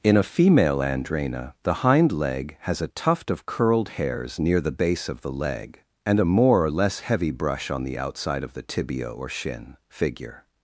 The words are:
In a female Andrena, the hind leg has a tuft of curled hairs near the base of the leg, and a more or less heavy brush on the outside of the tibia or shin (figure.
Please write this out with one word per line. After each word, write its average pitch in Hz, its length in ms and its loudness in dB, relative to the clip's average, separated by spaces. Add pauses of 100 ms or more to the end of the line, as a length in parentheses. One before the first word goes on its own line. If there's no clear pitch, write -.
In 107 140 8
a 98 60 6
female 110 560 4
Andrena, 67 800 -4
the - 240 -2
hind 143 260 6
leg 73 500 -4
has 85 200 -4
a 80 60 -2
tuft - 440 -4
of 87 160 -4
curled 113 440 0
hairs 62 500 -6
near 85 220 2
the 73 180 -4
base 87 300 0
of 64 100 -8
the 67 120 -6
leg, 67 500 -6 (240)
and 104 140 4
a 92 60 4
more 104 380 4
or 78 60 0
less 95 300 -2
heavy 87 320 -2
brush 67 380 -4
on 65 140 -4
the 64 140 -6
outside 69 440 -6
of 64 120 -10
the 65 80 -10
tibia 64 500 -6
or 62 160 -10
shin 60 480 -10 (140)
(figure. 64 560 -6 (180)